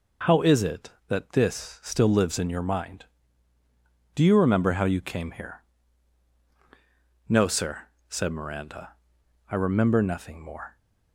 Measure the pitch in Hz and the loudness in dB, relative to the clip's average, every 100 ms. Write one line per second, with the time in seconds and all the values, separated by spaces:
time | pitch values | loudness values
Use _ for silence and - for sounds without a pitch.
0 | _ _ - 165 160 139 92 - - _ | _ _ 2 4 6 4 2 -6 -16 _
1 | _ 98 - 135 107 - - - - - | _ -6 -2 0 0 -2 -16 -18 -8 0
2 | 110 101 90 - 87 90 90 95 85 98 | 2 4 2 -2 -4 -4 -4 -6 -8 -18
3 | - _ _ _ _ _ _ _ _ _ | -20 _ _ _ _ _ _ _ _ _
4 | _ - 165 208 156 101 92 90 95 92 | _ 2 4 6 6 4 2 0 0 0
5 | - 90 85 - - - _ _ _ _ | -4 -8 -10 -12 -16 -16 _ _ _ _
6 | _ _ _ _ _ _ _ _ _ _ | _ _ _ _ _ _ _ _ _ _
7 | _ _ - 113 98 - 80 73 - _ | _ _ 0 2 2 -2 -6 -10 -18 _
8 | _ - 85 78 73 73 76 - - _ | _ -6 -6 -6 -8 -10 -12 -16 -18 _
9 | _ _ _ _ _ 98 95 98 113 113 | _ _ _ _ _ -4 0 2 2 2
10 | 98 85 - 80 80 78 - _ _ _ | 0 -4 -10 -18 -16 -16 -18 _ _ _
11 | _ | _